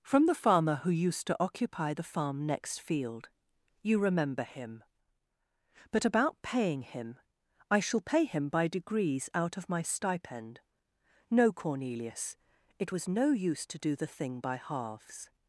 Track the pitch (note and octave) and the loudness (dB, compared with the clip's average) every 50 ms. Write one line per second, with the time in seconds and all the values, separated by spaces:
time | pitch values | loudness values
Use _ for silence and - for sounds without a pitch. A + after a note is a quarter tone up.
0 | _ - - C#4 D#4 E4 E4+ - - A#3 F#3+ E3+ D#3+ D#3 D3+ C3 - F3+ F3 E3 | _ 4 6 6 8 6 4 4 4 6 6 6 6 4 0 0 0 0 0 2
1 | F3 F3+ E3+ - - - E3+ - F3+ F#3+ - - B3 - - - D#3+ D3 D3+ E3 | 2 0 0 -2 -4 -4 0 0 0 -2 0 -4 -4 -4 -2 -4 -2 -2 -2 -4
2 | E3+ - - E3+ D3 C#3+ C#3 C#3 D3 D3+ C#3+ - - - - - - - E3+ D3 | -8 -6 -4 -2 -2 -2 -2 -2 -2 -2 -2 -2 -4 -8 -10 -10 -4 -2 -2 -2
3 | C3 A#2 A2+ A2+ - - _ _ _ _ _ _ _ _ _ _ - G#3 A3 G#3 | -2 -4 -8 -10 -14 -18 _ _ _ _ _ _ _ _ _ _ 0 2 2 4
4 | G3+ G3+ F3+ E3+ D3+ C#3 C3 C3 A#2+ - - C#3 B2 A2+ A2+ A2+ - _ _ _ | 4 4 4 2 2 0 0 -4 -6 -6 -8 -12 -12 -10 -12 -14 -18 _ _ _
5 | _ _ _ _ _ _ _ _ _ _ _ _ _ _ _ - - - - A3 | _ _ _ _ _ _ _ _ _ _ _ _ _ _ _ -20 -10 -2 -2 2
6 | A3 A#3 - A3 C4+ - - _ - - A#3 B3+ A3 F3+ D3 C3+ A#2+ - - B2+ | 2 4 4 4 2 2 0 _ -10 -2 0 2 2 2 0 -2 -6 -8 -10 -10
7 | A2+ A2+ B2 - _ _ _ _ _ _ _ _ - _ G3+ G#3 F3+ - - A3 | -8 -8 -10 -14 _ _ _ _ _ _ _ _ -2 _ 0 0 2 0 -2 -2
8 | - - - D#4+ E4 B3+ - D3+ C#3+ C#3+ - E3 E3 E3 - F#3 - - G#3+ A3 | 0 2 2 2 2 2 0 -2 -2 0 2 2 2 2 0 -4 -6 -2 -2 0
9 | G3+ D#3 C3+ C3 - - - F3 E3+ E3+ - G3 F3 - F3+ E3+ E3 - - - | 2 2 0 -2 -4 -4 -2 -2 -2 -2 -4 -8 -6 -4 -4 -2 -2 -4 -4 -2
10 | - F#3+ F3+ F3 - - B2+ A#2 A2+ A2+ A#2+ - _ _ _ _ _ _ _ _ | -2 -2 -2 -4 -6 -10 -12 -10 -10 -12 -14 -16 _ _ _ _ _ _ _ _
11 | _ _ _ _ _ _ A#3 A#3+ A#3+ A3+ F#3 - - E3 C#3+ C3+ C3+ B2+ A#2+ A#2 | _ _ _ _ _ _ 4 6 6 6 4 2 -4 -2 -2 -2 -4 -4 -6 -6
12 | A#2 A2+ - - - - - _ _ _ _ _ _ _ _ _ G3 - F#3 F3 | -6 -8 -8 -8 -10 -10 -10 _ _ _ _ _ _ _ _ _ -6 -4 -4 -4
13 | - F#3 F3+ A3+ C4+ D4+ C#4+ G#3 F#3 F3+ D3 - - - - D#3+ - D#3 C#3+ - | -2 -2 0 2 2 2 2 2 2 0 0 -2 -6 -12 -10 -4 -2 -2 0 -2
14 | D#3+ D3 - - D#3 B2+ B2+ B2 A#2+ C3 B2+ B2 - - D3+ C3 A#2 A2 G#2+ G#2+ | -4 -8 -6 -6 -6 -6 -6 -6 -4 -4 -6 -6 -6 -6 -6 -6 -4 -6 -10 -12
15 | - - - - - - _ _ _ | -16 -18 -16 -16 -18 -18 _ _ _